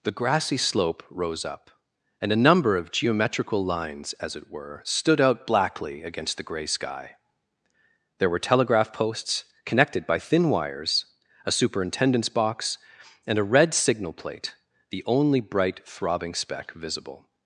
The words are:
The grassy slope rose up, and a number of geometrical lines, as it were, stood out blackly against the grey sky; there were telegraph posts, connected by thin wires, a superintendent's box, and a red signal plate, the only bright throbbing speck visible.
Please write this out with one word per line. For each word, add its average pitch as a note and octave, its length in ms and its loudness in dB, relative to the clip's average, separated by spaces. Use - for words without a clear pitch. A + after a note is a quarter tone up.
The G#2+ 80 -2
grassy C3+ 460 0
slope F2 540 0
rose E2+ 340 -6
up, - 240 -12
and G#2 120 -2
a A2 140 4
number D3 300 6
of E2+ 160 -4
geometrical A2 720 0
lines, E2 500 -4
as - 220 -8
it - 140 -14
were, D2 340 -12
stood - 380 2
out C3 240 4
blackly F2 580 0
against E2 340 -6
the D#2+ 60 -12
grey D#2 220 -6
sky; C2+ 520 -8
there F#2+ 140 2
were E2+ 80 0
telegraph A#2+ 540 2
posts, - 520 -4
connected A#2 440 2
by E2 100 2
thin E3 320 2
wires, D#2 560 -2
a F#2 60 0
superintendent's A#2 760 0
box, - 500 -2
and G#2+ 100 2
a G#2+ 60 2
red C#3 320 4
signal G#2+ 360 0
plate, - 440 -10
the F#2+ 160 -8
only C#3 340 4
bright F#2+ 460 -2
throbbing E2+ 480 -4
speck - 380 -8
visible. D2+ 580 -12